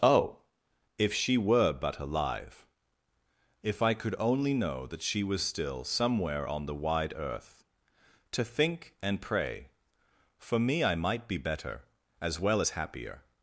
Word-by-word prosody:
Oh! - - +6 0.6
if 105 -1 +3
she 130 +3 +4
were 115 -5 +5
but 65 - -4
alive - - -3 1.0
if 105 0 -2
I 115 0 +6
could 110 0 -3
only 135 +5 +2
know 70 - -1
that - - -10
she 105 - +1
was 100 -1 0
still 65 -2 -2
somewhere 90 - +1
on 75 -1 -4
the 75 - -5
wide 80 +1 -1
earth, - - -8 0.7
to - - +1
think 155 +8 0
and 100 0 -1
pray - - -2 0.7
for 120 - -1
me 135 +8 +3
I 85 - +4
might 115 +8 -1
be 95 - -2
better, 80 -2 -5 0.4
as 80 -1 -2
well 105 +2 +3
as - - +3
happier. - - -7
105 Hz, 150 wpm, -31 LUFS, 80-120 Hz, 1.0 s, Oh